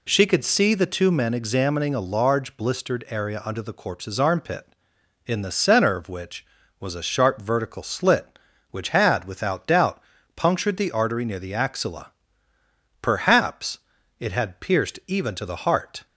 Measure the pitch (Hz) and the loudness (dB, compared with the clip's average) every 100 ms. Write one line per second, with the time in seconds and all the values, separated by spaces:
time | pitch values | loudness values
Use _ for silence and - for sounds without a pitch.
0 | - - 202 165 - - 202 208 180 - | 0 2 4 4 0 2 2 2 0 2
1 | 190 165 117 120 107 127 139 147 147 135 | 2 4 0 -2 0 0 2 0 0 -2
2 | 92 107 127 139 131 - 113 123 - 123 | -2 2 4 2 -2 -4 -2 -2 -4 -6
3 | - 110 104 104 110 107 107 - 98 90 | -4 -4 -4 -4 -6 -6 -8 -10 -10 -8
4 | - 104 147 170 - - _ _ _ _ | -8 0 2 2 -4 -10 _ _ _ _
5 | _ _ - 110 95 - - 240 143 90 | _ _ -4 -4 -2 -2 4 6 4 0
6 | 80 90 87 - _ _ _ _ 95 87 | -6 -10 -10 -16 _ _ _ _ -10 -8
7 | - - 131 - 101 113 113 - - - | -4 2 2 2 -2 -2 -2 -10 -10 0
8 | 185 120 - _ _ _ _ 95 - 180 | 4 2 0 _ _ _ _ -10 -2 2
9 | 202 107 87 92 104 95 - 175 127 - | 4 2 -4 -6 -4 -4 2 4 4 -2
10 | _ _ _ - 165 180 208 190 196 113 | _ _ _ 0 0 2 -2 -2 -2 0
11 | 113 117 117 95 92 104 131 - 104 80 | 0 -2 -4 -6 -6 -4 -4 -4 -8 -8
12 | - _ _ _ _ _ _ _ _ _ | -16 _ _ _ _ _ _ _ _ _
13 | - 101 - 240 90 - - - _ _ | 0 2 4 4 2 -6 -12 -12 _ _
14 | _ _ 117 95 107 - - 175 101 - | _ _ -4 -2 -4 -6 0 0 0 -6
15 | - 190 127 90 92 85 175 151 - - | -6 -4 -2 -6 -8 -4 0 0 -2 -18
16 | _ | _